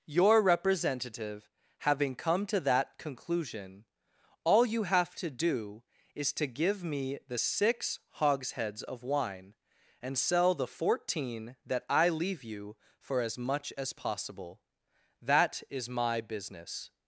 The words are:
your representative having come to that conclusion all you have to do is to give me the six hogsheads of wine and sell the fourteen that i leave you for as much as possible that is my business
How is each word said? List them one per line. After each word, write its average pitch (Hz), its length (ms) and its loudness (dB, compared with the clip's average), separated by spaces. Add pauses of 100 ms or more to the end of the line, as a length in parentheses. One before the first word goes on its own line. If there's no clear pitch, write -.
your 196 360 6
representative 131 1080 0 (300)
having 139 360 2
come 180 320 0
to 196 120 0
that 135 380 2
conclusion 120 880 -6 (580)
all 214 220 6
you 226 180 0
have 180 320 2
to 170 140 -4
do 117 540 -2 (320)
is 143 180 -4
to 151 140 -2
give 170 360 -2
me 139 440 -4
the 123 120 -4
six - 640 -2 (140)
hogsheads 127 680 0
of 123 200 -8
wine 107 500 -4 (480)
and 131 160 -4
sell 175 380 4
the 135 120 0
fourteen 131 1000 -2
that 127 240 -2
i 156 200 4
leave 170 340 -2
you 104 340 -8 (220)
for 127 220 -2
as 117 160 -4
much 131 400 -4
as 135 160 -6
possible 98 680 -8 (600)
that 143 480 2
is 123 200 -4
my 120 320 0
business 101 680 -10 (180)